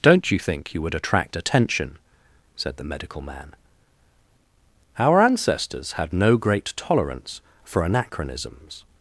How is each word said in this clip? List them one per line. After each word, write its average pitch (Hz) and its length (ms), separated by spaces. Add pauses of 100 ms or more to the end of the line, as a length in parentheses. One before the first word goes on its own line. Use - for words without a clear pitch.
"Don't 175 300
you 95 80
think 73 360
you 82 80
would 80 140
attract - 400
attention?" 85 640 (580)
said 69 220
the - 60
Medical 73 380
Man. 71 340 (1400)
"Our 156 240
ancestors - 720
had 80 200
no 107 240
great 104 380
tolerance 73 640 (220)
for - 200
anachronisms." - 1000 (160)